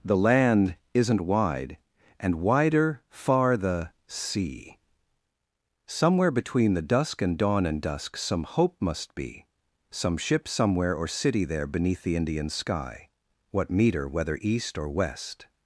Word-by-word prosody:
the 100 0 +2
land 110 -3 +5 0.2
isn't 120 -4 +3
wide, 85 -9 -1 0.4
and 90 -2 0
wider 150 - +3
far 130 -2 +3
the 90 -6 -3 0.2
sea 85 -10 -5 1.1
Somewhere 180 +2 +3
between 120 -4 +2
the 85 - -1
dusk 125 - 0
and 90 -4 0
dawn 100 -1 +2
and 75 -2 -2
dusk - - -6
some 85 - -2
hope 175 - +1
must 95 -7 -4
be; - - -10 0.5
Some 85 -2 -2
ship 155 - 0
somewhere 90 -6 +1
or 80 0 -4
city - - 0
there 75 -3 -4
beneath 90 +4 -2
the 85 -2 -1
Indian 80 -2 -2
sky 75 - -5 0.4
What - - -2
meter 95 -7 +2
whether 80 +1 -3
east 110 +2 -2
or 75 -1 -5
west! 70 - -5
95 Hz, 140 wpm, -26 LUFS, 85-120 Hz, 1.1 s, land